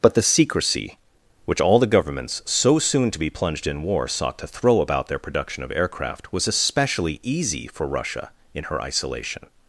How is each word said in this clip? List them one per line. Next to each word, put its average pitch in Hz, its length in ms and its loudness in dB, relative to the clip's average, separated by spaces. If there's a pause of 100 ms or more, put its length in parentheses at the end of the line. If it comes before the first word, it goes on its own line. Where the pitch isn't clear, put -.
But 113 140 6
the 110 80 4
secrecy - 720 0 (480)
which - 160 0
all 95 200 6
the 127 60 6
governments 73 600 0
so 147 320 4
soon 131 340 0
to - 60 -8
be 78 120 -2
plunged 80 360 -4
in 71 160 -4
war 82 260 -2
sought - 300 -4
to - 100 -10
throw 117 340 4
about 71 260 0
their 69 100 -4
production - 460 -6
of 65 80 -8
aircraft - 600 -4
was 92 160 -2
especially 95 760 0
easy 120 420 -4
for - 220 -6
Russia 64 420 -6 (240)
in 76 100 -6
her 62 180 -4
isolation. 64 680 -6 (180)